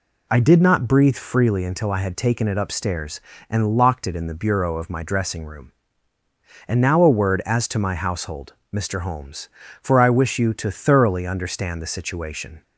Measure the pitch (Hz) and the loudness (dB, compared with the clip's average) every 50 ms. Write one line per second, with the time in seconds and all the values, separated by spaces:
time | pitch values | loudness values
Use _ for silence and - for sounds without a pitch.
0 | _ _ _ _ _ _ 113 120 117 143 170 170 180 180 180 - 127 107 131 139 | _ _ _ _ _ _ 0 2 6 6 6 6 6 4 4 0 0 2 4 6
1 | 139 143 131 - - - - 127 123 117 101 95 90 90 92 - 110 104 98 92 | 6 4 2 0 -10 -2 2 2 2 2 2 0 -2 -4 -4 -4 -4 -2 -2 -2
2 | 95 95 87 - - 123 120 - 113 107 98 101 101 - - - - 107 90 80 | -2 -4 -4 -2 -2 -2 0 0 -2 -2 -2 -2 -4 -6 -8 -6 -4 -4 -4 -4
3 | 76 73 - - _ - - - - _ 110 113 110 104 110 120 123 127 127 _ | -6 -8 -12 -16 _ -20 -20 -20 -10 _ -2 0 0 0 2 4 4 4 4 _
4 | - 95 85 85 82 80 80 85 101 107 104 98 90 87 82 82 82 - 87 82 | -6 -6 -4 -4 -6 -6 -6 -4 -2 0 0 0 0 -2 -4 -6 -6 -8 -8 -8
5 | 80 80 98 98 92 - - 85 80 76 76 73 65 - _ _ _ _ _ _ | -6 -4 -2 -2 -2 -4 -8 -10 -10 -12 -14 -18 -20 -20 _ _ _ _ _ _
6 | _ _ _ _ _ _ _ _ _ _ - - - - 113 123 123 131 151 170 | _ _ _ _ _ _ _ _ _ _ -20 -20 -6 -2 0 2 4 4 4 6
7 | 175 160 123 104 101 95 95 92 - - 113 120 117 - - 113 101 95 92 80 | 6 6 6 4 2 2 0 0 0 -2 -2 -2 -2 -2 -2 -2 -2 -2 -4 -4
8 | 90 90 90 - - - 80 71 69 - _ _ _ _ - 104 101 - - 92 | -4 -6 -6 -6 -8 -10 -10 -12 -12 -16 _ _ _ _ -8 -8 -6 -6 -6 -6
9 | 87 92 82 76 71 69 71 - - _ _ _ - - - _ _ - 135 127 | -6 -6 -8 -10 -12 -14 -16 -16 -18 _ _ _ -20 -20 -20 _ _ 2 4 4
10 | 123 123 120 123 135 123 - - 117 113 107 - - 104 - - - - 143 139 | 6 6 4 2 0 0 0 -2 -2 -2 -2 -2 -6 -6 -6 -2 2 4 4 4
11 | 123 107 92 90 90 90 95 92 90 87 - - 101 87 85 82 80 - - 95 | 4 4 2 -2 -4 -4 -4 -4 -4 -6 -6 -6 -6 -6 -6 -8 -8 -8 -8 -8
12 | 85 - 95 85 82 78 76 - - - 80 80 _ _ _ | -8 -8 -8 -8 -10 -10 -10 -12 -12 -14 -16 -20 _ _ _